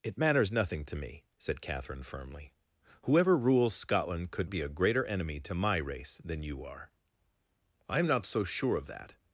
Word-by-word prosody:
"It - - -7
matters 150 -10 +4
nothing 105 -10 -1
to - - -6
me," 75 - -10
said - - -4
Catherine 65 0 -7
firmly. 70 +3 -12 0.5
"Whoever 175 +6 +6
rules 125 -5 +4
Scotland 85 -1 0
could 95 -3 -4
be 95 - -3
a 70 - -4
greater 115 - +2
enemy 85 -8 -4
to 75 - -6
my 100 +2 +2
race 70 -3 -6
than 80 -2 -6
you 75 -3 -8
are." - - -14 1.0
"I 135 - +1
am 175 - +3
not 130 - +2
so 110 +1 +1
sure 90 - 0
of - - -7
that. - - -13
95 Hz, 185 wpm, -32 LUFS, 75-120 Hz, 1.0 s, Whoever